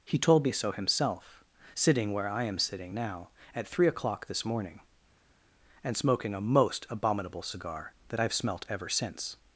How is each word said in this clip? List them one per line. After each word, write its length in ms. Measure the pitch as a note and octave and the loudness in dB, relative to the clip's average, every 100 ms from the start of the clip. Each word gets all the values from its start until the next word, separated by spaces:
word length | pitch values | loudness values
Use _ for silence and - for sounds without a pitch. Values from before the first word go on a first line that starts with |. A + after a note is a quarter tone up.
He 120 | - - | 0 2
told 260 | - D#3+ | 8 8
me 80 | C3+ | 6
so 200 | - G#2+ | 0 -2
himself, 720 | G2 F#2+ - C3+ F2 - - _ _ - | -2 -2 2 0 -2 -10 -20 _ _ -14
sitting 380 | - - C3 G#2 | 0 4 4 2
where 160 | G2+ G2+ | -2 -2
I 160 | G#2+ | -2
am 140 | A#2 F#2+ | -2 -2
sitting 360 | - G2 F2+ | -4 -4 -8
now, 380 | G#2+ A2+ F2+ F2 _ - | -6 -6 -6 -12 _ -10
at 120 | - G#2+ | -8 -4
three 220 | - F3 | 4 4
o'clock 380 | - A#2+ G2+ - | 4 -4 -4 -6
this 180 | - | -6
morning, 360 | A2 A#2 F#2 - - _ _ _ _ _ _ _ _ - | -2 -4 -4 -10 -20 _ _ _ _ _ _ _ _ -8
and 120 | C#3 A2+ | -6 0
smoking 380 | C#3 B2 G#2+ | 2 2 0
a 60 | G2 | -4
most 460 | G#2 C#3 G#2+ - - | 2 4 4 0 -10
abominable 520 | A2+ G#2+ G#2 F#2 F2 | -2 0 0 -4 -8
cigar 520 | - F#2 F2 D#2+ D#2 _ - | -10 -10 -8 -8 -12 _ -8
that 120 | A2+ | -2
I've 140 | A2+ | 0
smelt 320 | - A2+ F2 - | 0 -2 -4 -6
ever 200 | G2+ F2+ | -8 -4
since. 480 | - G#2+ - - - _ | -4 -4 -6 -12 -12 _